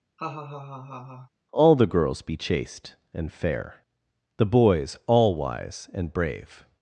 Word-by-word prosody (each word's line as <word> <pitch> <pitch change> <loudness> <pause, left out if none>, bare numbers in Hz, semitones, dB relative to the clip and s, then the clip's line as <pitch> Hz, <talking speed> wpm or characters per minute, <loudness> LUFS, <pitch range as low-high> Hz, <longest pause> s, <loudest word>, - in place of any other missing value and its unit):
all 160 +1 +7
the 115 -4 +5
girls 85 -6 -1
be 80 - -8
chaste 75 - -6 0.2
and 80 -2 -8
fair, - - -6 0.5
The 115 - +3
boys 105 -6 +3
all 115 -4 +5
wise 70 -6 -8
and 85 -6 -7
brave. - - -6
95 Hz, 115 wpm, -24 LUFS, 80-120 Hz, 0.5 s, all